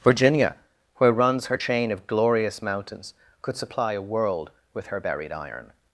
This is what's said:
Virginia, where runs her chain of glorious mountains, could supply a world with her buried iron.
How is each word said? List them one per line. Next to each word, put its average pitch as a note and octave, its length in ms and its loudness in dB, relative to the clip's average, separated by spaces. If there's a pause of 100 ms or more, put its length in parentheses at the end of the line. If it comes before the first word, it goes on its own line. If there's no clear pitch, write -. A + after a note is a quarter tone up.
Virginia, B2+ 520 4 (400)
where B2 160 6
runs B2 340 2
her - 120 -4
chain A#2+ 360 -2
of F#2+ 160 -6
glorious A2 560 0
mountains, G2 500 -8 (280)
could - 160 -6
supply A#2 360 -4
a G2+ 80 -4
world G2 500 -2 (240)
with F#2+ 120 -10
her G2 140 -6
buried D2+ 320 -6
iron. B1 400 -12 (220)